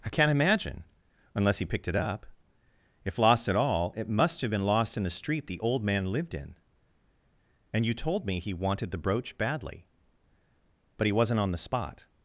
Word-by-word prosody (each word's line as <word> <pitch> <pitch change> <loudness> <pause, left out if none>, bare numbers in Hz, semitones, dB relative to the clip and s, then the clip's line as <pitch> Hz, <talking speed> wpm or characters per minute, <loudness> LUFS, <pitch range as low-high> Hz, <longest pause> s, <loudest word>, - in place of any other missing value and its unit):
"I - - -6
can't 150 -1 +5
imagine, 145 - +2 0.5
unless 100 0 +4
he - - -1
picked - - -5
it - - -2
up. - - -2 0.8
If - - -6
lost 115 0 +6
at 95 - +2
all 85 -3 +1
it 110 0 -6
must 165 +10 +2
have 130 - -1
been 105 -2 -1
lost 105 +2 +2
in 105 - -1
the 90 - -1
street 145 - -3
the 90 -2 -7
old 115 +2 0
man 100 -2 0
lived 165 - -3
in, 70 - -10 1.2
and 110 +1 +1
you 115 - +1
told 160 - -3
me 90 -2 -2
he 100 +3 -6
wanted 95 +2 -2
the - - -5
brooch - - -2
badly." - - -4 1.1
"But 110 - +1
he 105 - +3
wasn't 115 +1 +3
on 100 -3 0
the 85 -2 0
spot?" - - -5
110 Hz, 195 wpm, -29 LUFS, 95-120 Hz, 1.2 s, lost